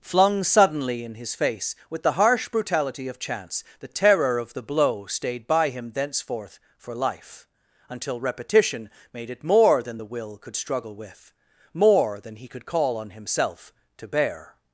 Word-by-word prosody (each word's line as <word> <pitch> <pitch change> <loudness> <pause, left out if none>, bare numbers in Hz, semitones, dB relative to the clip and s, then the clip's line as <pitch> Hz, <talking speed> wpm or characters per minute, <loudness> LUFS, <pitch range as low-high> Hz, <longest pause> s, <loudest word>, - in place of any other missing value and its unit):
Flung 195 +2 +3
suddenly 150 - +4
in 115 -1 -10
his 115 0 -7
face, - - -2 0.2
with 160 - -7
the - - +2
harsh 225 +6 +4
brutality 160 - -2
of 130 - -9
chance, - - -5 0.2
the - - -13
terror 190 -12 +4
of 120 - -9
the - - -8
blow 145 -6 0
stayed 120 +4 -4
by 160 +2 +3
him 125 -3 -10
thenceforth 125 -6 -5 0.2
for - - -12
life, - - -5 0.4
until 125 -1 -7
repetition 125 - +1 0.2
made 120 -1 -10
it 125 +1 -11
more 205 - +6
than 115 -1 -10
the 110 - -10
will 110 -2 -9
could - - -10
struggle 120 -7 -4
with; 105 -3 -17 0.4
more 190 - +4
than 110 0 -15
he 125 +2 -15
could 125 -1 -14
call 150 -8 0
on 110 -1 -8
himself 105 +2 -4 0.2
to - - -14
bear. - - -2
125 Hz, 170 wpm, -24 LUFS, 115-165 Hz, 0.4 s, more